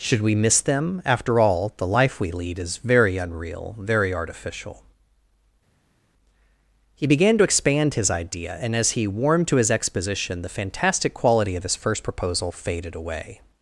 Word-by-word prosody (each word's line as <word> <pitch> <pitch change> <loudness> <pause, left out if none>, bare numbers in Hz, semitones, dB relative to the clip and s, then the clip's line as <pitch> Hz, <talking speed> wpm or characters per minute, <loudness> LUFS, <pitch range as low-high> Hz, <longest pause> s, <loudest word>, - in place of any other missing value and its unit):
"Should 125 -6 +1
we 110 0 +2
miss 110 +1 +5
them? 165 +6 -2
After 120 -2 +1
all, 105 -1 +2
the - - -4
life 125 +8 +2
we 100 -6 -4
lead 90 +1 -8
is 90 -1 -6
very 115 -2 +3
unreal 85 +3 -9
very 100 -2 0
artificial." 85 -3 -9 2.1
He 145 - -3
began 195 +10 +5
to - - +8
expand 150 -4 +3
his 110 -4 +2
idea, 85 0 -7
and 115 -1 -3
as 115 -1 +3
he 115 -4 -2
warmed 150 - +1
to 150 - +1
his 120 -4 +4
exposition 100 -5 -2
the 90 +6 -11
fantastic 150 - -1
quality 110 -6 +2
of 90 - -7
his - - 0
first - - -3
proposal 90 -1 -4
faded 85 0 -8
away. 80 -1 -10
105 Hz, 165 wpm, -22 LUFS, 90-125 Hz, 2.1 s, to